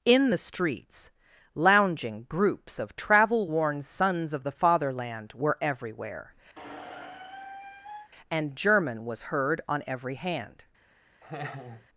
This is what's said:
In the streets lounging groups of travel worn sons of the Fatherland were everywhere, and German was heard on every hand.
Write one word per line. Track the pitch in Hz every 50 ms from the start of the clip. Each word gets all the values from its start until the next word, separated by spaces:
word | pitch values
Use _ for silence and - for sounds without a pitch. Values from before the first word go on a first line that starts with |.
| _
In | 240 240 262 277 262
the | 226
streets | - - - - - 180 160 120 - - _ - - - - _ _ _ _ - - _ _ _
lounging | - 156 185 202 208 202 190 165 139 - 113 107 107 120 _
groups | 151 165 208 190 123 - _ - - -
of | 117 104 -
travel | - - - 214 208 220 202 233 226 208 160
worn | 156 160 160 151 147 143
sons | 139 - - - - 196 180 170 165 151
of | 151 139
the | 131 147
Fatherland | - - - 170 170 160 147 135 131 127 123 120 117 110 107 107
were | - 117 139 151 147 _
everywhere, | 156 151 135 - 127 113 110 110 110 107 92 73 55 - _ _ _ - - - - - - - - - - 719 - 740 740 762 762 762 784 784 784 784 784 784 807 807 807 807 807 831 831 855 855 - - - - _
and | 170 160 156 147 135
German | - - 202 214 202 170 131 117 110 113
was | 117 113 - - - 160
heard | 143 131 139 160 - -
on | - 147 143 -
every | - 131 120 127 127 135
hand. | - 170 185 170 139 107 - - - - _ _ _ _ _ _ _ _ _ _ _ - - 160 147 147 143 143 139 123 120 117 110 _ _ _